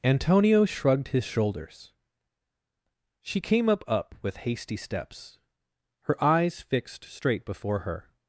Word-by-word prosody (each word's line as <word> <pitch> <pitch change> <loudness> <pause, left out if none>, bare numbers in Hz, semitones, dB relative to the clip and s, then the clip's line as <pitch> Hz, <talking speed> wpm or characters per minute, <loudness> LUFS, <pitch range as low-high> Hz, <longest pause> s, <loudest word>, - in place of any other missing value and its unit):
Antonio 195 - +5
shrugged 135 -8 +1
his 130 - +1
shoulders. 105 -8 -4 1.3
She 195 - -4
came 220 +5 +2
up 210 -3 +2
up 110 -2 -2
with 100 +4 -6
hasty 120 -2 -5
steps, - - -10 0.6
her - - -2
eyes 165 +3 +3
fixed 130 -3 -4
straight - - -3
before 100 0 -4
her. - - -9
135 Hz, 125 wpm, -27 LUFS, -, 1.3 s, Antonio